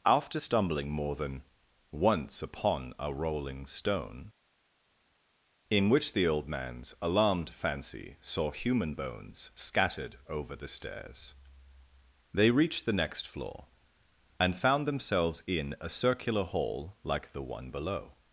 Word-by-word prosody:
After 155 +2 +4
stumbling 85 - +1
more 75 -1 -3
than' 70 -1 -6 0.5
once - - +2
upon 65 -1 -2
a 75 +1 -4
rolling 70 -2 -4
stone, 70 - -3 1.4
in 100 -1 +5
which 145 +4 +4
the 95 -5 +4
old 75 -3 +1
man's 65 -4 -6
alarmed 90 -1 +3
fancy - - -3
saw 75 - +2
human 80 - -1
bones 65 -2 -4
scattered - - +2
over 75 -2 -6
the - - -8
stairs, - - -3 1.0
they 105 +6 +7
reached 155 +6 +3
the 115 - +1
next 80 -6 0
floor, - - -10 0.7
and 90 0 +4
found 135 +9 +3
themselves 85 - +2
in 80 -6 -2
a - - -6
circular 120 -5 +3
hall 95 +3 -4
like - - -3
the 70 - -7
one 65 0 -9
below. - - -6
85 Hz, 130 wpm, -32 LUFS, 70-110 Hz, 1.4 s, they